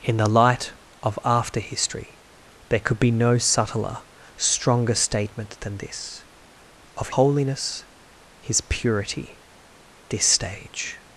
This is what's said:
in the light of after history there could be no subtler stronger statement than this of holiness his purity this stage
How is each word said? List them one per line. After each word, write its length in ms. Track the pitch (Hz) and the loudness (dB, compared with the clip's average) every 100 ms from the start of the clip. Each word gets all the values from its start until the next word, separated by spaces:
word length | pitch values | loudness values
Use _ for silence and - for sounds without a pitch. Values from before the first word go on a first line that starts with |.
in 140 | - 113 | 0 0
the 120 | 107 | 4
light 440 | 113 123 123 - - - - | 6 6 4 -6 -12 -20 -6
of 160 | 113 101 | -4 -2
after 360 | 123 120 113 120 | 2 2 0 -6
history 600 | - 117 - - - - - - - - - | -6 -4 -4 -4 -12 -20 -20 -20 -20 -20 -2
there 100 | 113 | 0
could 200 | - 117 | 0 2
be 120 | 120 | 4
no 260 | 113 120 120 | 4 4 4
subtler 640 | - - 107 113 98 113 - - - | 2 0 0 -2 -4 -8 -14 -20 -20
stronger 600 | - - - - 120 117 | -4 -2 0 2 2 2
statement 640 | 107 - 110 104 - 107 - | 0 0 0 -2 -6 -12 -10
than 180 | 107 101 | -10 -10
this 480 | - - - - - - - - - - - - | -10 -12 -12 -14 -18 -20 -20 -20 -20 -20 -18 -8
of 120 | - - | -4 2
holiness 720 | 139 143 135 139 - - - - - - - - | 4 4 0 -2 -6 -8 -14 -20 -20 -20 -20 -16
his 180 | - 110 | -2 -2
purity 800 | - - 123 107 95 - - - - - - - - - - | -2 -2 0 0 -2 -8 -10 -16 -20 -20 -20 -20 -20 -20 -8
this 160 | 107 | -2
stage 800 | - - 90 98 - - - - - | 2 2 -2 -8 -14 -10 -10 -12 -20